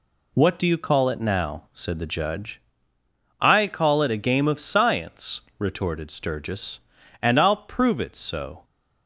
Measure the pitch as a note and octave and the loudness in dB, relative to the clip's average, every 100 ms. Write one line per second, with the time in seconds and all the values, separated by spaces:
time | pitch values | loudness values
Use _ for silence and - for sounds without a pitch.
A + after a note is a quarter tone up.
0 | _ _ _ - D#3+ F3 F3 E3 - C#3+ | _ _ _ 4 4 4 0 0 2 2
1 | B2+ A#2+ A2 F#2+ D#2 D2+ _ - - D#2+ | 2 0 0 0 0 -6 _ -10 -6 -4
2 | D#2+ - D2+ E2+ G#2 - _ _ _ _ | -4 -4 -4 -6 -10 -16 _ _ _ _
3 | _ _ _ _ C3+ G3+ G#3 - D#3+ D3 | _ _ _ _ 4 4 2 0 2 4
4 | C#3+ G#2+ B2 C3 D3 C#3+ - G3+ A#3 A#2+ | 2 0 0 2 2 0 0 2 2 0
5 | E2 - - - _ _ G2 - F#2 D#2+ | -6 -12 -10 -10 _ _ -4 -2 -4 -4
6 | D#2 - F2 D2+ D#2 F#2+ - - _ _ | -8 -8 -6 -6 -6 -8 -10 -14 _ _
7 | - - A#2+ B2 F3+ G#3 - - B3 D3 | -20 -4 2 4 4 2 -4 0 0 0
8 | E2 - - D#2+ C#2 D#2 _ _ _ _ | -4 -6 -8 -6 -8 -12 _ _ _ _